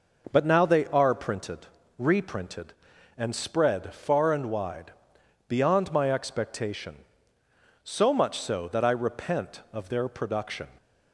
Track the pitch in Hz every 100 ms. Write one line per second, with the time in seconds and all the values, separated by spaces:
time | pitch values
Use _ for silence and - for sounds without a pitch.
0 | _ _ - 156 156 160 175 165 - 143
1 | 135 120 - 98 - 85 - _ _ -
2 | 127 196 190 104 90 - 82 _ _ -
3 | _ - 117 113 - 160 151 95 87 -
4 | - 143 160 151 123 107 92 82 85 -
5 | _ _ _ _ _ 120 143 190 180 151
6 | 139 135 - - 110 - 107 101 90 73
7 | _ _ _ _ _ _ _ _ - -
8 | 226 277 135 - - 98 87 113 117 123
9 | 117 - - 175 95 - _ 113 98 120
10 | 127 - 110 107 104 - 73 - _ _
11 | _